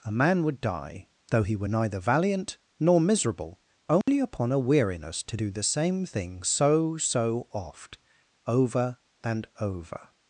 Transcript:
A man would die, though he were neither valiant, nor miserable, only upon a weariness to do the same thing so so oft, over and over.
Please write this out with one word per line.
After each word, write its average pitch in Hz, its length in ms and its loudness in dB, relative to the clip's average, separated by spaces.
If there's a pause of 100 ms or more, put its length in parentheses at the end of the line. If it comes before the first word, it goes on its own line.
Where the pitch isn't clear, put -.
A 107 80 -6
man 160 320 2
would 151 180 -2
die, 85 460 -6 (220)
though 113 140 4
he 101 120 0
were 101 120 -4
neither 104 340 0
valiant, 180 580 0 (220)
nor 170 200 6
miserable, 120 600 0 (300)
only 247 300 2
upon 123 320 -2
a 139 80 2
weariness 98 640 0
to - 120 -8
do 107 160 -2
the 101 140 -6
same 180 420 -2
thing 92 380 -6
so 160 560 2
so 117 540 0
oft, - 460 -10 (480)
over 123 520 0 (260)
and 110 240 -2 (120)
over. 95 500 -6 (200)